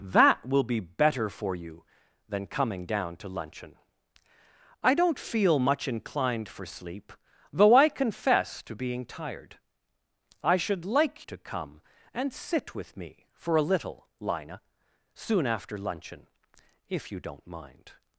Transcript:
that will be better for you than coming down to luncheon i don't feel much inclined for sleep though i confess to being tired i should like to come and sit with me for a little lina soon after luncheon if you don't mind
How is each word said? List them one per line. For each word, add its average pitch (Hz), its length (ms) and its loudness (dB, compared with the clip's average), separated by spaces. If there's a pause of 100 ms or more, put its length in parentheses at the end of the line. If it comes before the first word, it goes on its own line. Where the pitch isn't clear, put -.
that 190 460 4
will 135 160 4
be 117 160 0
better 120 500 0
for 98 260 -4
you 85 300 -10 (400)
than 98 200 -4
coming 95 400 -2
down 90 320 -4
to 101 100 -10
luncheon 80 480 -10 (1080)
i 269 100 6
don't 339 240 4
feel 185 420 4
much 135 300 2
inclined 120 580 -2
for - 160 -10
sleep 90 480 -12 (400)
though 208 220 6
i 285 160 8
confess 233 720 0
to - 120 -12
being 123 300 -4
tired 117 540 -12 (840)
i 170 140 4
should 180 300 -2
like 262 400 0
to - 160 -10
come 76 420 -8 (340)
and 262 200 -4
sit - 420 -4
with - 220 -8
me - 360 -12
for - 220 -2
a 156 140 4
little 104 400 -2 (100)
lina 85 400 -4 (540)
soon 180 340 0
after 110 300 -2
luncheon 85 500 -8 (640)
if - 200 -6
you 92 120 -6
don't 78 260 -10
mind 80 460 -14 (240)